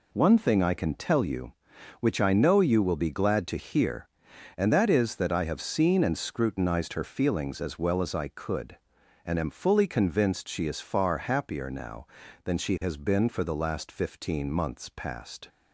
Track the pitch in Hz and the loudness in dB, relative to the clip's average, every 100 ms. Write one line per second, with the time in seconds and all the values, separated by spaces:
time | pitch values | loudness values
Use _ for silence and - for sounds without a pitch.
0 | _ 101 160 226 - 101 87 87 82 71 | _ 2 6 6 6 4 4 0 -2 -4
1 | - 156 87 64 62 _ _ - - - | 0 0 2 -4 -8 _ _ -20 -20 -2
2 | 117 - 98 98 147 202 170 110 92 80 | -2 2 4 6 6 6 4 4 2 0
3 | 80 73 101 107 87 - - 156 95 58 | -2 0 2 2 -2 -8 -2 0 0 -2
4 | - _ _ - - - 101 151 220 147 | -14 _ _ -20 -18 -2 2 2 4 2
5 | 117 - 90 90 80 78 - - 165 190 | 2 -2 -2 0 -2 -4 -6 0 2 4
6 | 113 80 - - 113 98 90 85 82 - | 2 0 -6 -2 0 2 0 0 -2 -6
7 | 78 - 139 92 71 - 80 - 85 90 | -6 -2 0 0 -4 -6 -8 -2 0 0
8 | 87 85 73 - - 85 57 - _ _ | -2 -4 -6 -10 -6 -6 -6 -18 _ _
9 | _ _ - 85 78 - 180 208 202 - | _ _ -4 -2 -2 -2 2 2 2 2
10 | 95 80 101 92 - - 78 71 - 101 | 2 2 2 0 -6 -4 -4 -4 -4 0
11 | 92 78 - 135 - 71 67 67 58 55 | 0 -2 -2 -4 -2 -8 -6 -8 -10 -14
12 | - - - - - 87 - 90 92 73 | -16 -20 -20 -12 -4 -2 0 -2 -2 -4
13 | 73 98 113 - 85 76 80 80 - - | 0 2 0 -2 -4 -2 -2 -4 -8 -6
14 | 90 - - 78 71 80 76 - - - | -6 -4 -4 -2 -2 -2 -2 -6 -14 -10
15 | - 58 - - - _ _ | -8 -10 -14 -18 -18 _ _